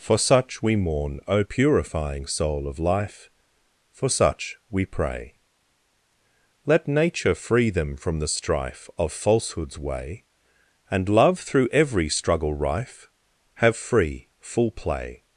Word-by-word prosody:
For 110 - +3
such 130 +2 +3
we 110 0 +3
mourn, 75 -8 -2
O 100 +2 +3
purifying 80 - 0
soul 70 -1 -2
of 75 - -12
life, 95 +5 -2 0.6
For - - -2
such - - +1
we 95 0 -1
pray. 60 -7 -6 1.3
Let 155 +3 +4
Nature 155 +4 +2
free 115 0 +2
them 75 -8 -3
from 80 +2 -4
the 75 - -3
strife 65 -2 -3
Of - - -2
falsehood's 105 -6 0
way, 70 -4 -8 0.6
And 95 0 -1
Love 145 - +6
through 130 -3 +2
every 110 - +3
struggle 75 -1 0
rife 75 +1 -5 0.4
Have 115 -1 +4
free, 70 - 0
full 115 -1 -1
play. 60 - -7
95 Hz, 130 wpm, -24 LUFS, 75-115 Hz, 1.3 s, Love